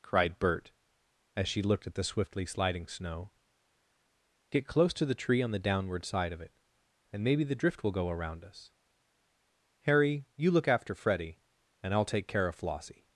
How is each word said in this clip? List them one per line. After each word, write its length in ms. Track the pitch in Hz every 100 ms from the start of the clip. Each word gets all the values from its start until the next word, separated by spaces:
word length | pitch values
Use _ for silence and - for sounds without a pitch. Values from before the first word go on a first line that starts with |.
cried 380 | - 98 87 87
Bert, 320 | 92 82 - _ _ _ _ _ _
as 120 | - 95
she 140 | 104
looked 260 | 98 101 -
at 80 |
the 80 | 98
swiftly 420 | 95 - 98 98
sliding 420 | 90 - 92 90 85
snow, 440 | - 87 82 98 _ _ _ _ _ _ _ _ _ _ _ _
"get 180 | 143 -
close 260 | 151 175
to 120 | -
the 100 | 147
tree 260 | 127 - 123
on 100 | 120
the 80 | 104
downward 460 | 101 98 95 90
side 280 | - 98 87
of 80 | 82
it, 120 | 80 _ _ _ _ _ _
and 120 | 104
maybe 200 | 117 147
the 120 | 147
drift 280 | 131 170 -
will 80 | 107
go 180 | 95 87
around 340 | 85 82 82
us. 280 | 90 - - _ _ _ _ _ _ _ _ _ _ _
Harry, 440 | - 147 147 147 -
you 160 | - 170
look 160 | 170 147
after 260 | 120 -
Freddie, 460 | 95 110 92 82 - _ _ _ _
and 120 | 95
I'll 120 | 104
take 220 | 107 107 98
care 200 | 104 90
of 80 |
Flossie!" 520 | - 87 - - - _